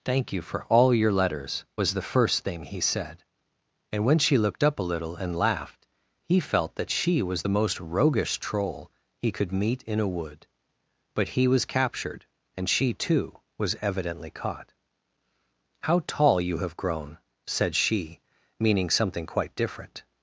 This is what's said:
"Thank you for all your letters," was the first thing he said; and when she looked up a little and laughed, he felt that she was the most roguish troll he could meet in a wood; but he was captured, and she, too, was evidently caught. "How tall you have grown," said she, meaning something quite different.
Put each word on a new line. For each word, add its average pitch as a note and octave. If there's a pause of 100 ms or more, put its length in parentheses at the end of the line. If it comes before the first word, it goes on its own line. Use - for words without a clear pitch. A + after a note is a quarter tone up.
"Thank C3
you F#2
for -
all B2
your A2
letters," F2 (120)
was F2+
the F#2+
first -
thing F#2+
he F#2+
said; E2+ (680)
and G#2
when C3+
she -
looked G#2+
up D3
a F2+
little E2
and F2
laughed, - (380)
he F#3
felt F2
that -
she -
was F2+
the G2
most G2+
roguish F#2
troll F2 (240)
he A2+
could F#2
meet G#2
in G#2+
a G#2+
wood; D#2+ (680)
but -
he B2+
was B2+
captured, - (280)
and F#2
she, C3
too, A#2 (160)
was F#2+
evidently E2+
caught. - (1120)
"How E3
tall A#2
you F2+
have F2
grown," D#2+ (260)
said F2+
she, E2+ (360)
meaning G2
something F2+
quite E2
different. - (180)